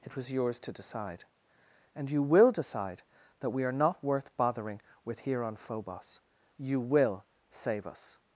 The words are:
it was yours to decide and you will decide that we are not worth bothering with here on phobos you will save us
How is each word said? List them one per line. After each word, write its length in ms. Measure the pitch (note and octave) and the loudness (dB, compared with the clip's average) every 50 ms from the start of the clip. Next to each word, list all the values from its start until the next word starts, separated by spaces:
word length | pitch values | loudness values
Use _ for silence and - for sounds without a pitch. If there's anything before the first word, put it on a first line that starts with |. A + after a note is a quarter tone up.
| - | -16
it 120 | B2 - | -10 -10
was 160 | C#3 B2 B2 | -8 -6 -4
yours 280 | C3 C3 B2+ A#2+ A#2+ - | 0 0 0 0 0 -2
to 100 | - - | -8 -10
decide 540 | F#2+ - G#2 - - A2+ G#2+ F#2+ E2+ - - _ _ _ _ _ _ _ _ _ _ _ _ _ _ | -8 -8 -8 -8 -6 -6 -8 -8 -10 -12 -16 _ _ _ _ _ _ _ _ _ _ _ _ _ _
and 140 | - C#3 C3+ | -8 -6 -2
you 140 | D3 D3 C#3+ | 0 0 4
will 280 | C#3+ D#3 F#3 A3+ B3+ | 6 8 10 10 8
decide 520 | A3 - C#3 - - A2+ G2 F#2+ F2+ - _ _ _ - - _ _ _ | 6 2 -4 -4 -4 -4 -4 -4 -6 -10 _ _ _ -20 -20 _ _ _
that 120 | - B2 | -4 -4
we 120 | A2 C3 C3 | -2 0 -2
are 80 | B2+ | -2
not 320 | B2+ C#3 D3+ E3 F#3 - - | 2 2 2 2 2 0 -2
worth 320 | C#3 C#3 C3+ C3+ - _ | -2 -2 -2 -2 -8 _
bothering 440 | - B2 B2 A#2+ A#2+ G#2+ G#2+ G#2 G2+ _ - - _ _ | 0 0 0 0 -2 -8 -8 -10 -10 _ -20 -20 _ _
with 160 | A#2+ A2+ - | -8 -8 -6
here 240 | - C3+ C3 B2 A#2 | -4 -4 -2 -2 -2
on 120 | A2+ A2 | -4 -6
phobos 680 | G#2 - - A2+ A2 G#2 F#2+ F#2 F#2 - - - - _ _ _ _ _ _ _ | -10 -10 -8 -8 -6 -6 -8 -10 -10 -10 -12 -12 -14 _ _ _ _ _ _ _
you 220 | - C3+ C3 C#3 C3 | -10 -4 -2 -2 -2
will 460 | A#2+ B2 C#3 D3 C3+ A2+ F#2+ F#2 - _ _ _ _ _ | 0 4 4 6 6 4 2 -4 -10 _ _ _ _ _
save 360 | - - - B2+ A2 G#2 F#2 | -10 -4 -2 -2 -2 -2 -6
us 320 | E2+ - - - - - _ _ _ _ | -10 -12 -10 -12 -14 -14 _ _ _ _